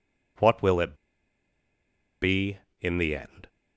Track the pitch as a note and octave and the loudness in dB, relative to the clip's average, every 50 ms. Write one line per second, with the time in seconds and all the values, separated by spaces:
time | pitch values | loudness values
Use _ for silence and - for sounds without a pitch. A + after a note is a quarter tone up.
0 | _ _ _ _ _ _ _ - G#2 A2 A#2 - - F#2+ F#2 F2 E2+ D2+ D2 _ | _ _ _ _ _ _ _ 2 4 4 4 4 0 0 2 2 -2 -4 -6 _
1 | _ _ _ _ _ _ _ _ _ _ _ _ _ _ _ _ _ _ _ _ | _ _ _ _ _ _ _ _ _ _ _ _ _ _ _ _ _ _ _ _
2 | _ _ _ _ - F#2 F#2+ F#2+ G2 G2+ G2 - _ _ _ _ - F2+ F2 F2 | _ _ _ _ -2 0 0 0 -2 -4 -8 -12 _ _ _ _ -6 -4 -2 -2
3 | E2+ D#2 D2+ C#2+ - - - - - _ _ _ _ _ _ | -2 -2 -4 -6 -10 -16 -20 -20 -20 _ _ _ _ _ _